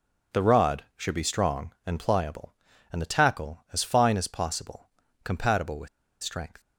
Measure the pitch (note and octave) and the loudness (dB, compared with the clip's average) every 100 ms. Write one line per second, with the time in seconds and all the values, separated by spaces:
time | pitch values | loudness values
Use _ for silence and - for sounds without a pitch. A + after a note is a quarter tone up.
0 | _ _ _ G2+ G2 A#2+ D#2+ C#2+ - _ | _ _ _ 2 6 6 4 0 -10 _
1 | - E2 D#2 - F#2 C#2 E2 _ - E2+ | -4 -4 -4 0 0 0 -8 _ -6 -4
2 | - G2+ D2+ - - _ _ _ _ F2 | 2 0 0 -10 -16 _ _ _ _ -6
3 | E2 - D3 - D2+ D#2+ _ - - B2 | -2 2 2 2 -10 -12 _ -8 0 4
4 | A#2+ A#2 - - E2+ - - - _ _ | 4 2 -2 -4 -6 -6 -10 -18 _ _
5 | _ _ - F2+ A#2+ G#2 D#2 D2 C#2+ _ | _ _ -6 -2 2 2 0 -8 -12 _
6 | _ _ - F2+ D#2 - _ | _ _ -10 -8 -10 -16 _